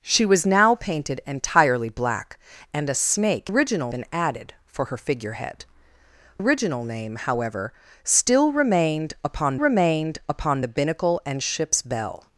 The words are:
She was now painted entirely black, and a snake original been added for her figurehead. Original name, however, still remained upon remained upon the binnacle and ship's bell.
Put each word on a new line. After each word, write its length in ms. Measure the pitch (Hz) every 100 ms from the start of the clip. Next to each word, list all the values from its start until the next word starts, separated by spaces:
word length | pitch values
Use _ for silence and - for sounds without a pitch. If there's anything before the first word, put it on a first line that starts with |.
She 240 | - -
was 200 | 214 190
now 300 | 190 190 220
painted 460 | 240 - 160 143 127 -
entirely 600 | 139 - 170 147 123 113
black, 500 | 113 123 107 - - - - -
and 160 | 147 143
a 60 |
snake 560 | 127 - - 214 131 -
original 480 | 226 285 202 123
been 160 | 123 -
added 420 | 165 165 117 - - _
for 200 | - 131
her 100 | 127
figurehead. 680 | - 131 107 113 - - - - _ _ _ _ - -
Original 480 | 208 285 208 127
name, 320 | 117 113 110 110
however, 560 | - 120 117 104 101 _ - -
still 480 | - - - 254 302
remained 600 | 285 269 180 160 156 156 -
upon 320 | 147 - 147 135
remained 600 | 294 220 170 160 160 156 -
upon 320 | - 156 135
the 80 | 123
binnacle 520 | 127 147 160 175 170
and 180 | 143 135
ship's 400 | - - 156 -
bell. 440 | 120 120 107 87 _